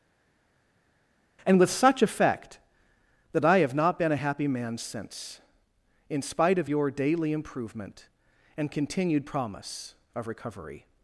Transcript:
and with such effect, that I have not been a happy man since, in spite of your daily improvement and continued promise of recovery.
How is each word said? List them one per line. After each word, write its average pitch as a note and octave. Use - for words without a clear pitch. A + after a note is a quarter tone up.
and F#3+
with F3+
such C4+
effect, -
that D3+
I F3+
have C3+
not E3+
been E3
a D3
happy C#3+
man A#2+
since, -
in C#3+
spite F3+
of C#3+
your C#3+
daily D3+
improvement A2+
and D3+
continued D3+
promise -
of A2+
recovery. F#2+